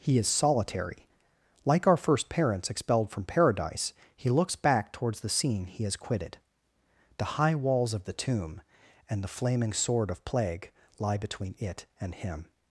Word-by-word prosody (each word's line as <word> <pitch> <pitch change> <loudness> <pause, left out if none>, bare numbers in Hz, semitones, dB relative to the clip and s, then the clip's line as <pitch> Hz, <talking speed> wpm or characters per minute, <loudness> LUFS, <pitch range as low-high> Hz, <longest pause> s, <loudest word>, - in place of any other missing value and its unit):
He 135 -4 +4
is 110 -5 +3
solitary; - - +2 0.6
like 150 +5 +4
our 185 -2 +9
first 150 -3 +2
parents 110 - 0
expelled 110 -4 +1
from 105 -2 -6
Paradise, 110 - +2 0.2
he 125 - 0
looks 170 +8 +3
back 135 -8 +3
towards 115 -3 -4
the 110 - -6
scene 105 -5 +1
he 95 +5 -8
has 100 -1 -1
quitted. - - -5 0.8
The - - -3
high 155 +2 +5
walls 130 -5 +1
of 105 -4 -5
the - - -7
tomb, 100 -12 -3 0.5
and 100 -3 -4
the - - -5
flaming 125 -1 -1
sword 115 +2 +2
of 90 - -8
plague, 85 +2 -2 0.3
lie 105 -1 -1
between 100 -2 -7
it - - -7
and 90 -3 -7
him. 85 -6 -8
110 Hz, 170 wpm, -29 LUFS, 100-135 Hz, 0.8 s, our